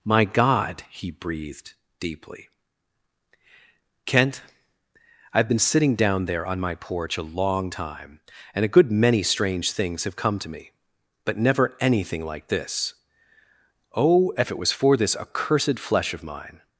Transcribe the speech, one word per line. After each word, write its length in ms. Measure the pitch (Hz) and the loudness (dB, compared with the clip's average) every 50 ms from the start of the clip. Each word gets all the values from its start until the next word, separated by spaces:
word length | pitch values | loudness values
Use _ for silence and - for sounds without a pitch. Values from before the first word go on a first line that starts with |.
| _ | _
"My 220 | 107 110 110 110 | 4 4 4 4
God!" 580 | 98 - 120 117 135 131 107 107 92 90 - - _ | 4 4 2 4 4 4 2 0 -4 -8 -12 -16 _
he 220 | - - - 87 | -14 -10 -10 -10
breathed 600 | 78 _ - 85 82 78 78 73 69 - _ - _ _ _ _ _ _ | -10 _ -6 -6 -6 -4 -8 -10 -12 -14 _ -20 _ _ _ _ _ _
deeply. 500 | 87 85 78 73 - - - - - _ _ _ _ _ _ _ _ _ _ _ _ _ _ _ _ _ _ _ _ _ - - _ _ _ _ _ _ _ _ _ | -8 -8 -8 -8 -14 -18 -18 -18 -18 _ _ _ _ _ _ _ _ _ _ _ _ _ _ _ _ _ _ _ _ _ -20 -20 _ _ _ _ _ _ _ _ _
"Kent, 360 | - - 127 127 139 135 - - - _ _ _ _ _ _ _ _ _ _ _ _ _ _ _ - - | 2 4 4 4 4 0 -8 -18 -20 _ _ _ _ _ _ _ _ _ _ _ _ _ _ _ 0 0
I've 140 | 110 117 | 0 2
been 120 | 110 117 113 | 2 2 2
sitting 360 | - - - 156 151 143 120 | 2 2 2 2 2 2 2
down 300 | 104 110 101 98 95 92 | 2 2 2 2 0 0
there 200 | 85 87 85 85 | -2 -2 -4 -4
on 160 | 92 92 92 | -4 -4 -4
my 140 | 92 87 82 | -4 -4 -6
porch 440 | - - - 92 87 82 82 - 90 | -8 -8 -8 -6 -6 -4 -6 -6 -8
a 40 | |
long 480 | 82 80 80 90 95 98 95 95 92 | -8 -8 -4 -2 -2 -2 -2 -2 -4
time, 520 | 92 87 - 85 76 76 73 73 71 73 _ _ - - - - - _ | -6 -6 -8 -10 -10 -10 -14 -16 -20 -20 _ _ -20 -20 -20 -20 -8 _
and 100 | 98 107 | -2 -2
a 40 | |
good 240 | 107 - 180 175 120 | 6 6 6 6 8
many 300 | 104 107 117 120 120 107 | 4 4 4 4 4 2
strange 500 | 90 - - - 107 95 92 90 82 - | 0 -2 -2 0 0 -2 -2 -2 -4 -4
things 320 | - - 101 87 85 80 - | -2 -2 -4 -2 -4 -4 -6
have 120 | 101 92 | -8 -8
come 220 | - - 107 104 95 | -2 -2 -2 -2 -2
to 80 | - | -6
me, 240 | 80 78 73 - - _ _ _ _ _ _ _ _ _ _ _ | -10 -12 -14 -16 -20 _ _ _ _ _ _ _ _ _ _ _
but 100 | - 104 | -6 -2
never 400 | 104 113 131 135 139 127 - - - | 2 2 2 4 4 0 0 0 -2
anything 440 | 127 131 123 104 92 - - 80 80 | 0 2 2 0 0 -4 -8 -8 -6
like 280 | 80 76 76 _ - | -8 -10 -10 _ -4
this. 440 | 95 87 - - - - - - - _ _ _ _ _ _ _ _ _ _ _ _ _ _ _ _ _ _ _ - | -4 -4 -4 -6 -8 -8 -8 -8 -10 _ _ _ _ _ _ _ _ _ _ _ _ _ _ _ _ _ _ _ -2
Oh, 400 | 107 127 160 175 180 185 180 - | 0 2 4 4 4 4 2 0
if 140 | - 120 - | -2 -2 -2
it 60 | 95 | -2
was 140 | - - - | -4 -4 -4
for 260 | - - - 139 139 | -2 2 4 4 4
this 180 | 120 107 95 - | 4 2 -2 -2
accursed 640 | - - _ _ - - - 151 143 - 147 131 - | -6 -8 _ _ -6 -2 0 0 0 0 -2 -4 -4
flesh 340 | - - 107 92 85 - - | -2 0 0 0 0 -2 -8
of 100 | 80 85 | -10 -10
mine!" 380 | 78 73 71 73 - - - _ _ _ | -12 -12 -12 -14 -16 -20 -20 _ _ _